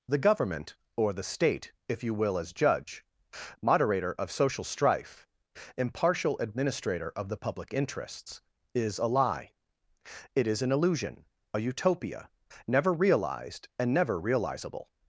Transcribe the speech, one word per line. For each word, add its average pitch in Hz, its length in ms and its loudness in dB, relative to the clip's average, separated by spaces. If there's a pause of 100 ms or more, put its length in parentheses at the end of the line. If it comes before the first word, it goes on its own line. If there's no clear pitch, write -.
The 139 100 2
government 131 580 2 (220)
or 107 160 2
the 92 100 -6
State, - 480 -2 (160)
if 113 160 -4
you 117 100 -2
will 104 240 0
as 85 160 -4
judge, 98 520 0 (560)
moderator 107 560 2
of 95 140 -6
social 135 320 0
strife, - 640 0 (500)
impartial 151 640 0
administrator 110 760 -2
of 98 140 -4
the 104 80 -4
public 98 360 -6
interests, - 680 -6 (320)
is 110 240 0
a 117 80 0
lie. 117 460 0 (840)
It 120 120 4
is 110 140 0
an 127 100 0
illusion, 139 540 0 (280)
a 110 60 -2
Utopia, - 680 -2 (360)
never 147 280 4
realized 95 760 0 (100)
and 123 160 2
never 123 260 2
realizable. 87 720 -4 (160)